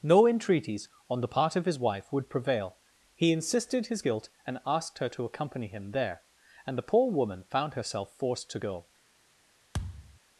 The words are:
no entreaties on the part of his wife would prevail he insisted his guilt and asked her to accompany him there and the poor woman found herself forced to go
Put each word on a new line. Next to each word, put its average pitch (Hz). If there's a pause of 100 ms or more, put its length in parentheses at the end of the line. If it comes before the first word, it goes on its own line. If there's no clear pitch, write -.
no 185
entreaties 175 (200)
on 123
the 117
part 156
of 175
his 165
wife 104
would 135
prevail 120 (340)
he 165
insisted 226
his 220
guilt 110 (160)
and 127
asked -
her 131
to 123
accompany 123
him 101
there 113 (460)
and 131
the 127
poor 247
woman 107
found 143
herself 104
forced -
to 113
go 95 (1500)